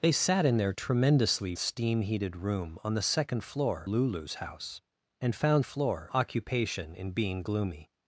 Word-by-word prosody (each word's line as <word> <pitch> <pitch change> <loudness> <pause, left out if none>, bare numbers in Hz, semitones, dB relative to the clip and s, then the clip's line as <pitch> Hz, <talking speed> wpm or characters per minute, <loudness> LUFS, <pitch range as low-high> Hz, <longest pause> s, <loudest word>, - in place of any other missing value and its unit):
They 165 - +6
sat 185 +2 +4
in 120 -4 +4
their 100 -3 +1
tremendously 120 -4 +3
steam 115 +1 0
heated 100 -3 -3
room 90 -4 -4
on 110 - -1
the 110 - 0
second 140 - +1
floor 140 -8 -3
Lulu's 100 -6 -1
house, - - -9 0.4
and 125 -2 0
found 150 -3 +4
floor 140 +3 -3
occupation 115 -8 -1
in 95 0 -7
being 95 -3 -2
gloomy. 95 -8 -3
110 Hz, 155 wpm, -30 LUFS, 95-130 Hz, 0.4 s, They